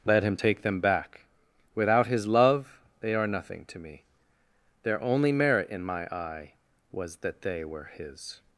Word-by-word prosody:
Let 105 Hz, 0 st, +5 dB
him 105 Hz, -2 st, 0 dB
take 105 Hz, +1 st, +1 dB
them 100 Hz, -4 st, -2 dB
back; -, -, 0 dB, 0.5 s
without 110 Hz, +3 st, +4 dB
his 120 Hz, -4 st, -1 dB
love 130 Hz, +5 st, +4 dB, 0.2 s
they 110 Hz, 0 st, -2 dB
are 110 Hz, 0 st, +1 dB
nothing 100 Hz, -4 st, -7 dB
to 95 Hz, -, -15 dB
me. 80 Hz, -4 st, -17 dB, 0.8 s
Their 110 Hz, -1 st, -1 dB
only 130 Hz, +4 st, +2 dB
merit 140 Hz, 0 st, +3 dB
in 95 Hz, -4 st, -9 dB
my 90 Hz, -1 st, -5 dB
eye 80 Hz, -5 st, -10 dB, 0.4 s
was 85 Hz, -1 st, -9 dB
that -, -, -7 dB
they 80 Hz, -2 st, -5 dB
were 80 Hz, -2 st, -11 dB
his." -, -, -14 dB
105 Hz, 170 wpm, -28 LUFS, 85-115 Hz, 0.8 s, Let